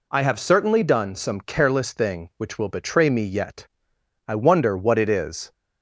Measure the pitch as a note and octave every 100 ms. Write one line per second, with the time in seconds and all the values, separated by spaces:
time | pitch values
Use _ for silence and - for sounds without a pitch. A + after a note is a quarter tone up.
0 | _ C#3 C#3 A#2+ - F#3+ G#3+ A3+ D#3+ B2
1 | G2+ F#2+ - G2+ - - C#3 C3+ B2 -
2 | G#2+ F2+ E2+ _ A2 - G#2 G2 - E3
3 | D#3 A#2+ G#2 G2 F#2+ - - _ _ _
4 | _ _ - G#2+ C3+ F3+ A#2 F#2+ G#2 A2+
5 | G#2+ G2+ D2+ E2+ - _ _ _